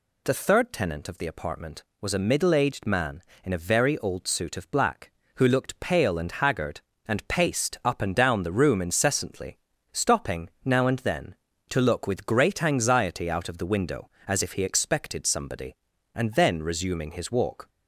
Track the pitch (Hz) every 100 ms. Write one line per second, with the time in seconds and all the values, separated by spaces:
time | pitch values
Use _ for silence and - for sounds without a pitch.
0 | _ _ - 131 - 208 247 - 92 76
1 | - 90 82 - 90 - 80 76 _ _
2 | 101 98 101 147 180 151 143 - - 95
3 | 78 78 _ - 95 90 85 110 131 151
4 | 101 90 - - 82 - - 143 107 -
5 | - _ _ - 127 127 - - - 180
6 | 123 85 85 - 143 - 73 - _ _
7 | - 104 _ - 175 - - - 123 -
8 | 101 92 131 110 85 98 147 101 90 -
9 | 147 - - - 65 - _ _ _ -
10 | - 233 - 85 85 _ 135 127 127 131
11 | - 76 - - _ _ _ 131 127 110
12 | - 95 - 113 165 - 160 139 110 127
13 | 92 - 85 82 - 85 90 104 85 67
14 | - _ - 98 - - 95 - - 151
15 | - 76 - 80 69 64 65 - _ _
16 | _ - 113 117 165 82 78 82 92 85
17 | 76 80 85 120 85 - - _